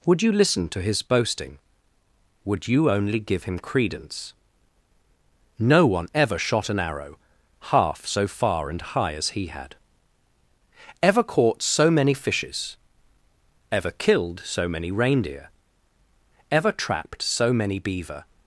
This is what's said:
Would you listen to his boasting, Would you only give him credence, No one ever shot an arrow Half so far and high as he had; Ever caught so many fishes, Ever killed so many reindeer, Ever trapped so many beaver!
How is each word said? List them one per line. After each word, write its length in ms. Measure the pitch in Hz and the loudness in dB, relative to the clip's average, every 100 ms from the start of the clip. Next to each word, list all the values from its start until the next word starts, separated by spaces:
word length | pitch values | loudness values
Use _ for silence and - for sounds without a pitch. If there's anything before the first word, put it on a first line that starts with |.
Would 200 | - 175 | 2 4
you 80 | 226 | 4
listen 360 | 208 196 - 85 | 4 2 2 -4
to 120 | 98 | -4
his 220 | 95 101 | -2 -4
boasting, 560 | - 123 117 - 67 71 _ _ _ _ _ _ _ _ | 2 2 2 -6 -10 -14 _ _ _ _ _ _ _ _
Would 240 | 98 101 - | -4 -4 0
you 220 | 127 156 | 2 2
only 300 | 101 101 113 | 2 0 -2
give 260 | 104 95 | -2 -4
him 160 | - 90 | -2 -6
credence, 720 | - 135 107 76 - - - _ _ _ _ _ _ _ _ _ _ _ _ - | -2 0 0 -4 -12 -14 -14 _ _ _ _ _ _ _ _ _ _ _ _ -2
No 260 | 113 160 151 | 4 6 6
one 220 | 90 85 | 2 -2
ever 240 | 147 139 85 | 0 0 0
shot 320 | - 113 - | 0 -2 0
an 100 | 101 | -2
arrow 380 | 85 73 71 - _ _ _ _ | -2 -6 -10 -18 _ _ _ _
Half 420 | - 139 85 - - | 2 2 2 -2 -6
so 200 | 104 101 | -2 -2
far 440 | - 113 82 73 | 0 -2 0 -4
and 100 | 85 | -8
high 340 | - 135 92 | -6 -4 -4
as 220 | 76 - 104 | -4 -6 -6
he 120 | 87 | -8
had; 280 | 71 65 - _ _ _ _ _ _ _ _ _ _ - - | -10 -16 -20 _ _ _ _ _ _ _ _ _ _ -20 2
Ever 180 | 175 214 | 2 4
caught 400 | 226 - 117 - | 2 4 4 2
so 300 | - - 156 | -2 2 4
many 220 | 160 139 | 6 4
fishes, 640 | 135 - - 67 - - - _ _ _ _ _ _ _ _ _ | 2 -2 -4 -6 -10 -10 -14 _ _ _ _ _ _ _ _ _
Ever 180 | 104 85 | -2 -2
killed 500 | - - 190 87 90 | -2 2 2 0 -8
so 240 | - - 87 | -8 -4 -2
many 240 | 82 87 | -4 -4
reindeer, 580 | 98 123 139 85 69 - _ _ _ _ _ _ _ _ _ _ | 0 2 2 -2 -10 -16 _ _ _ _ _ _ _ _ _ _
Ever 180 | 156 202 | 0 0
trapped 540 | - - 82 - - | -2 -4 -4 -6 -10
so 280 | - - 120 | -6 0 2
many 280 | 123 101 98 | 2 0 -2
beaver! 460 | 98 90 82 73 - _ | -4 -6 -8 -12 -14 _